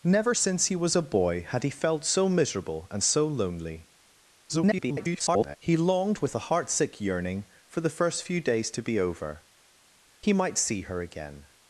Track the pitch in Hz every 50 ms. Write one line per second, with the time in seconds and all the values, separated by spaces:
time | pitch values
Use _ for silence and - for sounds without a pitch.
0 | - 170 190 208 220 240 233 - - 196 185 170 - - 196 175 170 170 - 180
1 | 160 - - 98 90 87 85 90 85 - - 123 - 143 - - - 160 160 151
2 | 151 - - 190 190 190 185 175 143 - - 98 87 82 80 80 85 - 87 95
3 | - - - 151 151 156 147 123 101 90 87 85 82 82 80 80 85 _ _ _
4 | _ _ _ _ _ _ _ _ _ - - 160 170 202 202 185 - 127 147 147
5 | - 170 175 - - - 170 196 - 202 - _ - 170 170 160 165 180 185 185
6 | 190 208 214 - - 139 - 113 - - 160 170 135 - - - 156 131 - -
7 | 104 95 92 90 87 90 92 98 104 - - - _ _ - 170 160 156 - -
8 | 175 170 160 - - - 180 175 151 131 117 113 110 - - - 113 - 113 101
9 | 92 90 85 - 82 76 76 78 _ _ _ _ _ _ _ _ _ _ _ _
10 | _ _ _ _ - 208 202 190 185 175 - - - - 117 95 87 - 92 90
11 | 87 85 - 85 76 73 71 71 73 - _ _ _